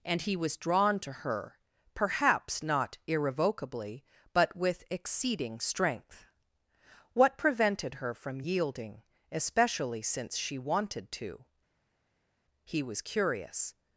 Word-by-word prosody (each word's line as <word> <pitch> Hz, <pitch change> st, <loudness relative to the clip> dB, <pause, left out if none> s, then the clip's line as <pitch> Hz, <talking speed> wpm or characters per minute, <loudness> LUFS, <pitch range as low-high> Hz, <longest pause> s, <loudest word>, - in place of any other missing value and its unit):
And 170 Hz, -1 st, 0 dB
he 205 Hz, -2 st, -1 dB
was 160 Hz, -4 st, -1 dB
drawn 195 Hz, +4 st, +4 dB
to 140 Hz, -, -7 dB
her, 130 Hz, -, -6 dB, 0.3 s
perhaps -, -, +3 dB
not -, -, 0 dB
irrevocably, 140 Hz, -, -1 dB, 0.3 s
but 175 Hz, +1 st, +5 dB
with 180 Hz, 0 st, -1 dB
exceeding 180 Hz, -, -1 dB
strength. -, -, -1 dB, 0.9 s
What 265 Hz, +2 st, +7 dB
prevented 210 Hz, -, +2 dB
her 125 Hz, -3 st, -4 dB
from 135 Hz, +3 st, -9 dB
yielding, 135 Hz, -, -3 dB, 0.3 s
especially 160 Hz, -, +2 dB
since 115 Hz, +3 st, -1 dB
she 140 Hz, -, -2 dB
wanted 155 Hz, +10 st, -2 dB
to? -, -, -9 dB, 1.2 s
He 155 Hz, -3 st, -2 dB
was 110 Hz, -5 st, -4 dB
curious. -, -, -2 dB
160 Hz, 110 wpm, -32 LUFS, 130-195 Hz, 1.2 s, What